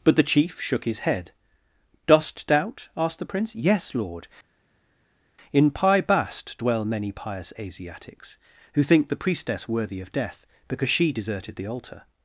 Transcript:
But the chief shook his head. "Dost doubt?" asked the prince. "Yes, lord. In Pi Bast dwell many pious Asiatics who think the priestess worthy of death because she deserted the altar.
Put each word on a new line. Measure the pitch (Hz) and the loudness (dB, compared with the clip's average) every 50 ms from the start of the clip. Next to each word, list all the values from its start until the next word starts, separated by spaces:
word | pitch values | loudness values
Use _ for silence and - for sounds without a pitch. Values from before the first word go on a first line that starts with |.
| _ | _
But | 160 147 | 4 4
the | 160 165 | 4 2
chief | - - 147 160 175 - - | 4 4 2 2 2 -4 -10
shook | - - 127 120 - | -4 -4 -4 -2 -2
his | 117 110 - | -4 -4 -2
head. | - 170 131 92 87 - _ _ _ _ _ _ _ _ _ _ _ _ _ _ _ | -2 -2 -2 -2 -4 -12 _ _ _ _ _ _ _ _ _ _ _ _ _ _ _
"Dost | - 156 156 156 - - - - | 6 6 6 6 -4 -10 -12 0
doubt?" | - 151 147 170 220 - - - _ _ | 2 2 2 2 -2 -10 -14 -20 _ _
asked | 170 160 160 - - | -2 -2 -2 -2 -6
the | 175 | -8
prince. | - - 190 220 220 - | -6 -4 -4 -4 -4 -6
"Yes, | 113 123 175 208 185 - - - | -2 2 2 2 2 0 -4 -4
lord. | 123 104 87 85 82 - _ - - _ _ _ _ _ _ _ _ _ _ _ _ _ _ _ _ _ _ _ - - _ | -4 -4 -4 -8 -12 -14 _ -20 -20 _ _ _ _ _ _ _ _ _ _ _ _ _ _ _ _ _ _ _ -20 -16 _
In | - 143 151 147 | 4 6 6 6
Pi | 139 - - 190 196 196 | 4 2 2 4 4 4
Bast | - - 202 170 107 - - - - - - | 4 2 2 2 2 -4 -8 -12 -12 -14 -10
dwell | - 117 123 117 113 107 | -2 0 0 0 2 0
many | 107 110 107 104 101 | -2 -2 -2 -2 -4
pious | 98 - - 110 101 95 87 - - - | -6 -8 -10 -8 -8 -8 -8 -10 -10 -10
Asiatics | 107 95 - - 90 87 - - - - - _ - - - _ _ _ _ _ - _ _ | -10 -10 -10 -10 -10 -12 -12 -14 -16 -18 -18 _ -20 -20 -20 _ _ _ _ _ -20 _ _
who | 143 143 | 0 6
think | 143 170 156 147 - | 6 6 6 6 2
the | - | -4
priestess | - - 190 175 - - - 107 92 - | -2 -2 -2 -2 -2 -4 -6 -6 -6 -4
worthy | - 113 113 110 98 101 92 | -4 -2 -2 -2 -4 -6 -10
of | 92 - | -10 -6
death | - 139 120 - - - _ _ _ _ _ | -6 -6 -6 -6 -10 -16 _ _ _ _ _
because | _ - - 131 123 | _ -4 -2 0 0
she | - - 175 160 | 2 2 2 0
deserted | 127 117 98 110 104 95 - - - | 0 -2 -4 -4 -4 -6 -6 -10 -10
the | - 98 | -8 -6
altar. | 104 120 127 - - - - - _ _ _ | -6 -6 -8 -10 -14 -18 -18 -20 _ _ _